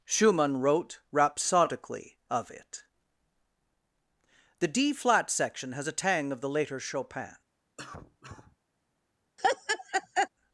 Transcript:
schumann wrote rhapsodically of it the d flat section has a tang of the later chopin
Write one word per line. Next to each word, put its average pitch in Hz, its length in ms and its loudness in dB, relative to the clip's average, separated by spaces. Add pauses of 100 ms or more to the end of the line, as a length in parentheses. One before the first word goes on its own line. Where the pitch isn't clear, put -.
schumann 160 520 4
wrote 143 420 2 (120)
rhapsodically 147 1040 0 (120)
of 117 220 -2
it - 320 -18 (1800)
the 170 80 0
d 269 260 2
flat 226 360 2
section 131 440 -2
has 135 140 -6
a 156 40 -4
tang 156 400 0
of 123 100 -6
the 139 80 -4
later 139 300 -2
chopin 127 560 -8 (3250)